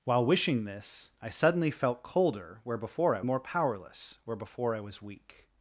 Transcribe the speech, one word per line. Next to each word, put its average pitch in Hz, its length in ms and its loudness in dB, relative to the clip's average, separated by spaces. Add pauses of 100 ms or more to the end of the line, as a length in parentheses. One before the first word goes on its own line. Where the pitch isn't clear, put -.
While 123 220 4
wishing 135 400 2
this, - 460 -12 (100)
I 117 80 -8
suddenly 165 400 4
felt 123 320 0
colder 104 640 0
where 117 140 -2
before 120 380 0
I 95 100 -4
more 127 140 2
powerless 120 840 -4
where 113 120 -6
before 113 380 -2
I 107 60 -6
was 101 220 -12
weak. - 440 -18 (140)